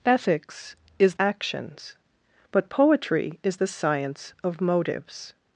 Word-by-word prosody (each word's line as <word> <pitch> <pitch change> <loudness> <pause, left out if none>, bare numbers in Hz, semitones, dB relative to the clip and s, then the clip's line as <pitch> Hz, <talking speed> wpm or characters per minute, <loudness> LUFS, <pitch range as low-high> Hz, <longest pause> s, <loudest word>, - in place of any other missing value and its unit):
Ethics 220 -11 +1 0.2
is 190 -3 +5
actions, 200 +1 -3 0.6
but - - +2
poetry 280 - +3
is 190 -2 -1
the 190 +1 0
science 150 -7 -3
of 180 0 -3
motives. 175 -1 -2
185 Hz, 110 wpm, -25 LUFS, 165-205 Hz, 0.6 s, is